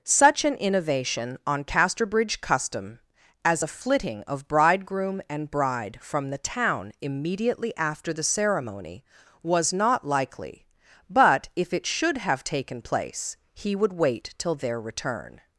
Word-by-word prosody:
Such 290 +2 +7
an 290 -2 +2
innovation 140 - -1
on 145 0 -1
Casterbridge 210 +7 +2
custom 115 -4 -2 0.5
as 165 -1 +4
a 160 - -1
flitting 205 - -2
of 140 0 -7
bridegroom 190 +5 +3
and 150 0 -6
bride 130 -4 -2
from 140 -3 -4
the 140 - -5
town 180 - -1
immediately 195 - -3
after 155 +1 -2
the 155 -1 -6
ceremony, 125 - -1 0.4
was 170 -1 +2
not 215 - +2
likely, 140 -2 -3 0.4
but - - +6
if 180 -1 -2
it 175 - -2
should 325 -3 +1
have 135 - -1
taken 135 -6 -5
place - - -4 0.2
he 200 -1 -4
would 205 -1 +1
wait 145 -9 -1
till 170 -3 -2
their 120 -4 -4
return. 100 - -7
160 Hz, 140 wpm, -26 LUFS, 135-195 Hz, 0.5 s, Such